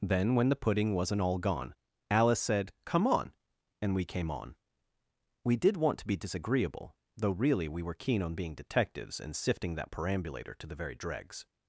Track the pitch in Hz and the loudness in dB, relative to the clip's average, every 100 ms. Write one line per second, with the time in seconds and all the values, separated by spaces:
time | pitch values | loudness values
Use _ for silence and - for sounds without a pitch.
0 | 92 92 101 123 127 139 113 104 107 95 | 2 2 4 4 4 2 2 2 2 0
1 | 87 104 92 92 98 76 64 - _ _ | 0 2 2 2 0 -2 -4 -14 _ _
2 | _ 107 117 117 - 104 98 _ - 170 | _ 4 6 4 2 0 -2 _ -2 0
3 | 226 - - _ _ _ _ _ 104 95 | 2 0 -2 _ _ _ _ _ 0 0
4 | 87 92 80 69 62 - _ _ _ _ | 0 -2 -2 -4 -8 -16 _ _ _ _
5 | _ _ _ _ 123 120 185 196 151 - | _ _ _ _ 0 4 4 4 0 0
6 | - 95 98 90 92 131 85 - - _ | -2 -2 -2 -6 0 0 0 -4 -12 _
7 | _ - 107 92 139 113 78 82 85 82 | _ -2 -2 2 2 2 0 -4 -6 -4
8 | - 110 85 85 85 76 - 127 104 65 | 0 0 0 -2 -6 -8 -2 0 0 -4
9 | 52 - 76 - - - 90 80 - - | -10 -10 -8 -4 -2 0 -2 -4 -6 -4
10 | 85 95 82 64 - - 78 71 78 58 | -2 -2 -2 -8 -10 -12 -10 -6 -8 -6
11 | 87 65 50 - - _ | -6 -8 -10 -16 -18 _